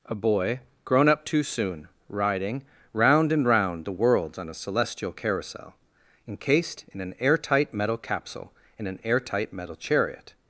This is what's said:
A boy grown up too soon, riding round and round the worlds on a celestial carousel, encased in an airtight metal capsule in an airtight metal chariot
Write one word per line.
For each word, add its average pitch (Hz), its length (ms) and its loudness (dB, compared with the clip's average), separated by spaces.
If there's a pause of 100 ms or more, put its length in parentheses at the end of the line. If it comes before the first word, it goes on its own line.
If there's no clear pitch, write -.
A 113 80 -4
boy 107 440 0 (240)
grown 139 240 4
up 151 160 2
too 151 200 0
soon, 90 440 -4 (220)
riding 101 540 -2 (300)
round 143 380 4
and 151 140 2
round 95 400 2
the 101 60 -6
worlds 98 480 2
on 85 100 -8
a 80 60 -12
celestial 101 580 -4
carousel, - 640 -6 (520)
encased 139 640 -2
in 98 80 -10
an 92 200 -8
airtight 143 540 2
metal 107 240 -2
capsule - 540 -6 (260)
in 110 80 -8
an 95 180 -6
airtight 113 480 -2
metal 87 240 -8
chariot - 600 -2 (140)